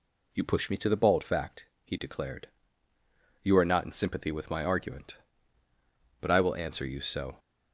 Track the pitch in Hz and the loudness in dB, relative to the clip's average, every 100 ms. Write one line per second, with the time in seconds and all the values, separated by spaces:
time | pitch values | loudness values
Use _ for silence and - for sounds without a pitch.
0 | _ _ _ - - 95 - 98 107 104 | _ _ _ -6 0 0 0 -2 0 4
1 | 107 87 - 82 73 - - _ _ - | 6 4 0 -2 -2 -14 -20 _ _ -6
2 | 139 - 139 131 - _ _ _ _ _ | -6 -6 -8 -8 -16 _ _ _ _ _
3 | _ _ _ _ 98 95 87 90 - - | _ _ _ _ 4 6 6 2 0 -2
4 | 95 - - 76 - 80 78 92 - 71 | -2 -2 -4 -6 -4 -4 0 0 -2 -12
5 | - - _ _ _ _ _ _ _ _ | -14 -20 _ _ _ _ _ _ _ _
6 | _ _ 78 92 90 - 80 - 67 69 | _ _ 2 4 4 -2 -6 -6 -6 -6
7 | - - 67 - _ _ _ | -4 -4 -6 -12 _ _ _